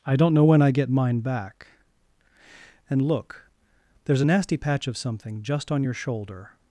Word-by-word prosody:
I 135 - +1
don't 165 +3 +4
know 150 0 +6
when 155 -1 +7
I 140 -1 +5
get 135 -1 0
mine 125 -2 +1
back!" 115 -5 -7 1.2
"And 135 0 0
look, 160 -3 -5 0.6
there's 140 -2 +1
a - - +3
nasty 175 +2 +2
patch 145 -1 -3
of 125 -5 -6
something 110 -3 -8
just 145 +5 -5
on 145 -2 0
your 130 -2 -2
shoulder." 105 -5 -9
135 Hz, 180 wpm, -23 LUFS, 120-145 Hz, 1.2 s, when